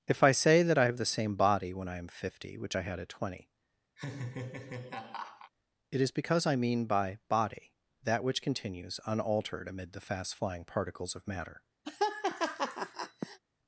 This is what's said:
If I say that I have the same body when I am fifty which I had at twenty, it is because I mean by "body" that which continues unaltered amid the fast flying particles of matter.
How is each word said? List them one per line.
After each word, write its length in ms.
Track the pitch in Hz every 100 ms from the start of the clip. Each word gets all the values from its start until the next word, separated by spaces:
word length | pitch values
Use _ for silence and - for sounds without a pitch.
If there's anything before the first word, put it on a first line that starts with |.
| -
If 160 | 143
I 80 | 143
say 320 | 131 156 165
that 160 | 170 151
I 60 |
have 120 | 123 120
the 80 |
same 300 | 110 - 107
body 380 | 101 101 98 90
when 140 | 92 92
I 100 | 90
am 100 | 87
fifty 500 | - 95 - 95 104
which 180 | 101
I 100 | 95
had 180 | 90 90
at 80 | 90
twenty, 400 | - 104 90 - _ _ _ _ _ 143 123 123 131 123 131 - 127 - 123 117 - - - - _ _ _ _
it 80 | 135
is 120 | 131
because 340 | - - 165
I 100 | 165
mean 300 | 131 120 120
by 320 | 113 101 98 101 _
"body" 460 | 110 107 - _ _ _ _
that 200 | - 113
which 200 | 127 127
continues 560 | - 127 107 90 90 - -
unaltered 600 | 110 104 107 107 - 90
amid 260 | 95 90
the 140 | 98 -
fast 280 | 95 92
flying 280 | - 104 87
particles 520 | 85 - 90 - 90
of 120 | 90 -
matter. 360 | 92 80 - _ _ - - 415 415 403 - 330 - 277 - - - - _ - - _ _